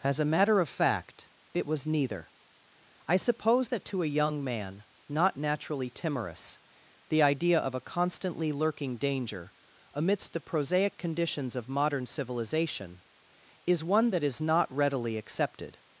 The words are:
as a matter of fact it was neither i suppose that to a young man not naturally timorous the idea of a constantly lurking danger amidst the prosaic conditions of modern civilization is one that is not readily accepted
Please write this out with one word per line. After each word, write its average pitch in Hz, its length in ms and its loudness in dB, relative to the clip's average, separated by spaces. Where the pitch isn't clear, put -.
as 139 160 2
a 151 60 2
matter 196 340 4
of 165 80 2
fact - 600 0
it 175 140 0
was 143 180 -2
neither 139 460 0
i 175 100 4
suppose 240 520 2
that - 160 -4
to 185 160 -2
a 160 60 0
young 147 360 0
man 107 400 -4
not 160 300 2
naturally 147 540 -2
timorous 120 680 -6
the 156 120 4
idea 147 380 4
of 123 160 -2
a 127 60 -4
constantly 175 720 -2
lurking 143 460 -2
danger 113 560 -4
amidst 180 400 -2
the 160 80 -2
prosaic 175 560 0
conditions 160 580 -2
of 117 120 -4
modern 139 400 0
civilization 120 920 -4
is 170 160 2
one 214 260 2
that 180 140 0
is 143 180 -2
not 160 320 2
readily 131 440 0
accepted - 600 -6